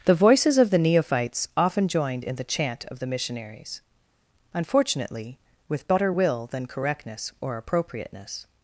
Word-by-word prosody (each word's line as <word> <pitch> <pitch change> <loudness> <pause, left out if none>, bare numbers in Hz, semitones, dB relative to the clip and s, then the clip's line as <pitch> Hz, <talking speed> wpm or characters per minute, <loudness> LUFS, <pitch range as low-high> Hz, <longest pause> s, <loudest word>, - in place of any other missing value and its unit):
The 185 - +7
voices 260 - +6
of 250 -5 +6
the 180 - +5
neophytes 160 -7 +1
often 185 +3 +2
joined 140 -8 -2
in 130 +1 -6
the 130 - -7
chant 125 -1 -3
of 130 - -13
the 130 - -6
missionaries, 120 -4 -7 0.7
unfortunately 140 - -1 0.3
with 150 -2 -5
better 190 +1 +3
will 175 -11 0
than 130 +1 -7
correctness 135 -4 -5
or 120 -4 -5
appropriateness. 115 - -6
140 Hz, 145 wpm, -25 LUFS, 125-180 Hz, 0.7 s, The